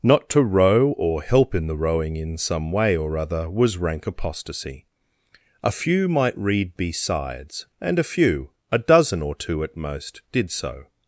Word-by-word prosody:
Not 140 Hz, +6 st, +5 dB
to 145 Hz, -, +5 dB
row 110 Hz, +4 st, +5 dB
or 80 Hz, -2 st, -1 dB
help 125 Hz, -, +3 dB
in 85 Hz, -4 st, -2 dB
the 80 Hz, -, -4 dB
rowing 80 Hz, 0 st, -1 dB
in 80 Hz, 0 st, -7 dB
some 80 Hz, -1 st, -1 dB
way 105 Hz, +2 st, +2 dB
or 80 Hz, -1 st, -3 dB
other 80 Hz, +1 st, -4 dB
was 110 Hz, +1 st, +2 dB
rank 80 Hz, -3 st, -4 dB
apostasy. 65 Hz, -1 st, -7 dB, 0.8 s
A -, -, +1 dB
few 185 Hz, +3 st, +1 dB
might' 140 Hz, -8 st, +1 dB
read 100 Hz, -3 st, -1 dB
besides, 85 Hz, -7 st, -3 dB
and -, -, 0 dB
a -, -, +3 dB
few 70 Hz, -3 st, +1 dB, 0.2 s
a 115 Hz, -, +3 dB
dozen 150 Hz, -, +5 dB
or 75 Hz, -1 st, -5 dB
two 80 Hz, -2 st, -4 dB
at -, -, -8 dB
most 75 Hz, -3 st, -9 dB
did -, -, -1 dB
so. -, -, -4 dB
85 Hz, 175 wpm, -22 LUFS, 80-115 Hz, 0.8 s, Not